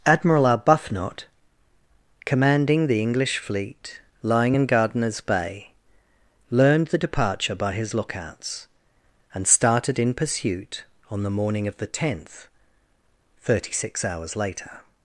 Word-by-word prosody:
Admiral 155 -3 +6
Arbuthnot, 120 - +1 1.0
commanding 145 +3 +3
the 120 -5 +2
English 125 +4 0
fleet 100 -1 -8 0.2
lying 115 +3 +2
in 135 0 +3
Gardiner's 115 -2 +1
Bay, 100 0 -4 0.8
learned 145 +6 +5
the 175 - 0
departure 145 - -1
by 100 -1 -3
his 110 +1 -5
lookouts, - - -7 0.7
and 95 0 -7
started 120 +4 +5
in 120 +1 +1
pursuit 130 - -4 0.3
on 100 -1 -5
the 100 - -3
morning 105 +1 -2
of 100 - -6
the - - -7
tenth, - - -6 0.9
thirty - - -1
six - - -3
hours 80 0 -6
later. 100 -4 -6
115 Hz, 120 wpm, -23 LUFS, 100-140 Hz, 1.0 s, Admiral